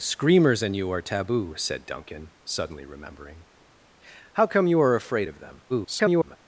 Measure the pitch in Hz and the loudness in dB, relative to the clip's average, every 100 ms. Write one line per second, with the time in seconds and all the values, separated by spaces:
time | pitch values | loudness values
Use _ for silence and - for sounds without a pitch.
0 | - - 147 180 156 110 107 98 92 90 | -6 -2 4 6 6 2 -2 -4 -4 -4
1 | - 101 98 120 90 78 - 65 - 67 | -4 -6 -2 -4 -4 -6 -6 -6 -10 -14
2 | 78 78 78 _ - - 82 76 69 71 | -12 -16 -16 _ -10 -8 -6 -10 -16 -18
3 | 73 71 71 80 - _ _ _ _ _ | -18 -18 -20 -20 -20 _ _ _ _ _
4 | - - - - 220 202 180 165 135 117 | -20 -20 -6 0 2 4 4 6 6 4
5 | - 113 92 73 71 67 _ 127 92 - | 0 -2 -2 -8 -20 -20 _ -4 -4 0
6 | 208 170 160 - | 2 2 0 -6